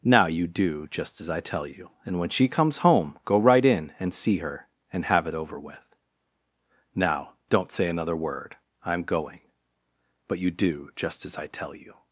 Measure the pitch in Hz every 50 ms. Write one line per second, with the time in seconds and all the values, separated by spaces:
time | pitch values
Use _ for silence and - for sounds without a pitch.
0 | - 123 127 113 95 80 82 85 87 85 85 - 98 87 76 76 76 - - -
1 | 76 - - - 78 82 80 85 - - - 80 73 73 - - 92 - _ _
2 | _ 98 92 87 87 82 - - 131 131 - - 156 156 143 - - 180 160 107
3 | 80 71 - - _ - 101 104 107 123 123 127 123 135 117 85 78 76 - -
4 | 95 90 - - - 113 101 80 78 76 71 - - _ _ _ _ _ - 92
5 | 82 - 98 85 80 82 78 80 80 76 - 71 73 73 - - _ _ _ _
6 | _ _ _ _ _ _ _ _ _ _ _ _ _ _ _ _ _ _ _ -
7 | 92 85 76 73 - - _ _ _ _ - 98 90 - - - 95 85 82 85
8 | 80 82 82 80 80 78 67 67 73 - - _ _ _ _ _ - 92 85 87
9 | 82 - 87 82 76 69 - - _ _ _ _ _ _ _ _ _ _ _ _
10 | _ _ _ _ _ - 95 90 92 92 85 - 104 87 76 73 71 71 _ -
11 | - 78 - - - - - - 76 73 - - 82 71 73 76 64 - - _
12 | _ _